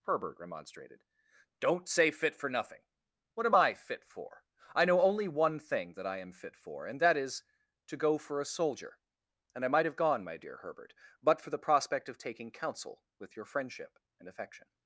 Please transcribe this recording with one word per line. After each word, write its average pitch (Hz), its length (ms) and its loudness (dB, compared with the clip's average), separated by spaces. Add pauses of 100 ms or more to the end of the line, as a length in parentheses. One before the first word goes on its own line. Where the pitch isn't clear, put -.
Herbert 98 380 -4
remonstrated. 78 640 -12 (560)
"Don't 175 280 2
say 160 240 4
fit 151 240 -2
for 143 140 -6
nothing." - 360 -6 (480)
"What 233 120 -4
am 220 100 4
I 156 180 6
fit - 300 -10
for? - 420 -16 (280)
I 170 120 4
know 180 160 6
only 202 260 4
one 156 320 0
thing 92 340 -4
that 95 140 -6
I 95 100 -4
am 92 140 -10
fit - 240 -14
for, 76 300 -12
and 123 140 -8
that 165 180 6
is, 135 260 -6 (440)
to 151 100 -10
go 151 200 0
for 143 220 -6
a 143 60 -4
soldier. - 540 -4 (560)
And 127 100 -4
I 127 40 0
might 156 160 4
have 151 120 -4
gone, 143 280 2
my 82 120 -10
dear 76 200 -14
Herbert, - 380 -14 (280)
but 156 180 4
for 151 100 -12
the 147 80 -4
prospect 143 500 2
of 120 100 -14
taking 117 320 -10
counsel - 540 -10 (140)
with - 180 -16
your 107 80 -10
friendship 123 540 -8 (200)
and - 100 -20
affection." - 400 -14 (160)